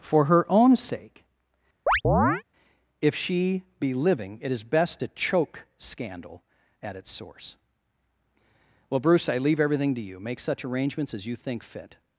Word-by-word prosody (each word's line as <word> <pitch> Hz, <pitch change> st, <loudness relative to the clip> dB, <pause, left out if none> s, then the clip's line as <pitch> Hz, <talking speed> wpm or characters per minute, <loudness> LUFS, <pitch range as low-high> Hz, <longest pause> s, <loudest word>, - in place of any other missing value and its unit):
For 155 Hz, -1 st, +3 dB
her 170 Hz, +2 st, +5 dB
own 240 Hz, +6 st, +8 dB
sake, 245 Hz, 0 st, -7 dB, 1.8 s
if 150 Hz, -1 st, +3 dB
she 185 Hz, +1 st, -1 dB, 0.2 s
be 135 Hz, -2 st, -1 dB
living, 125 Hz, -, 0 dB
it 135 Hz, -, -4 dB
is 120 Hz, -5 st, -4 dB
best 160 Hz, +8 st, +1 dB
to -, -, -4 dB
choke -, -, -1 dB
scandal -, -, -10 dB, 0.4 s
at 105 Hz, -3 st, -10 dB
its 95 Hz, -, -12 dB
source." -, -, -12 dB, 1.3 s
"Well, 135 Hz, -1 st, -1 dB
Bruce, 170 Hz, +1 st, +4 dB
I -, -, +1 dB
leave 150 Hz, +4 st, +1 dB
everything 145 Hz, -2 st, +2 dB
to 120 Hz, -, -6 dB
you. 95 Hz, -2 st, -13 dB
Make 120 Hz, +4 st, -8 dB
such 150 Hz, -2 st, -4 dB
arrangements 135 Hz, +2 st, -3 dB
as 105 Hz, -1 st, -9 dB
you 120 Hz, 0 st, -6 dB
think 120 Hz, -5 st, -8 dB
fit." -, -, -17 dB
140 Hz, 155 wpm, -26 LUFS, 120-170 Hz, 1.8 s, own